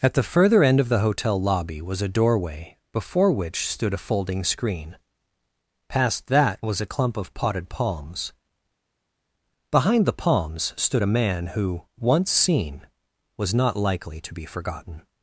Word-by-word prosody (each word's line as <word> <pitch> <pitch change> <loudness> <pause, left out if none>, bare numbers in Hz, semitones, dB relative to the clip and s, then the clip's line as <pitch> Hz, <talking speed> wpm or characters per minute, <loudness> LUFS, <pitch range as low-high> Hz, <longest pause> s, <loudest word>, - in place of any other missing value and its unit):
At 130 - +3
the 135 - +3
further 195 - +6
end 135 -1 +5
of 130 -4 +1
the 120 -4 +2
hotel 110 -1 0
lobby 90 -5 -2
was 95 +4 -6
a 100 - -2
doorway 95 -7 0 0.2
before 190 +2 +2
which 90 - -2
stood - - -2
a - - -3
folding 95 -1 -3
screen. 90 -4 -2 0.9
Past 130 -3 0
that 140 +1 +3
was 110 -2 -2
a 105 - -4
clump 125 -2 -2
of 100 - -6
potted 95 -6 -3
palms. 80 -1 -5 1.4
Behind 220 0 +4
the - - +1
palms 80 - 0
stood - - +2
a 100 +3 +1
man 95 -7 -1
who, 90 -2 -4 0.2
once 160 +11 +2
seen, 80 - +2 0.5
was 100 -3 -2
not 125 -2 +1
likely 90 -6 -3
to - - -11
be 80 -2 -11
forgotten. 80 +1 -10
100 Hz, 160 wpm, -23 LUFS, 90-125 Hz, 1.4 s, further